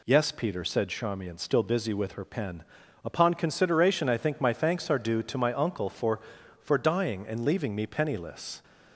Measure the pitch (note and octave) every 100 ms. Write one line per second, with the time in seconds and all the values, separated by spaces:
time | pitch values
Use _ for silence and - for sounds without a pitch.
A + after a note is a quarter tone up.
0 | - C#3 D3+ - A2 F2+ E2+ A#2+ G2 -
1 | A2 F#2+ F2+ E2+ - B2+ G2 A#2+ G#2+ G2+
2 | G2 - G2 - G2 E2+ - - - _
3 | - - E3+ E3+ D#3+ - F3+ D#3+ F3+ F#3+
4 | C#3 A#2 D#3 C#3+ B2 A2+ D#3+ F3+ - C#3
5 | A2+ A2+ A2+ C3 A#2+ B2+ E3 F3 G2 -
6 | A2+ A2 - - - - - C#3 D#3 F3+
7 | E3+ F#2+ G#2 A2+ A#2+ F#3 C3+ G#2 A2 -
8 | D#3 G#2 E2 - - - _ _ -